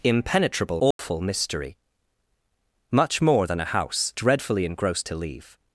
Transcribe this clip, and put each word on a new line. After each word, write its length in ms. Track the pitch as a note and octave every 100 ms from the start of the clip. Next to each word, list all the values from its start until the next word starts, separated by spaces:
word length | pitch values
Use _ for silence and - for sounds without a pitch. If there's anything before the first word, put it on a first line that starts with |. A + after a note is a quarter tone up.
Impenetrable 760 | B2 A#2 - F#3 F3 - G#2 E2
awful 400 | C3 - - E2
mystery. 560 | F#2 F#2+ - E2 C2+ - _ _ _ _ _ _ _ _ _ _ _
Much 300 | B2 D#3 -
more 240 | D#3+ C3 F2
than 140 | E2+
a 40 |
house 500 | D#2+ G#2+ D#2 - -
dreadfully 500 | - A#2 C3+ - G#2
engrossed 440 | F2 E2+ G2 E2+
to 120 | -
leave. 440 | E2 E2 B1+ - - _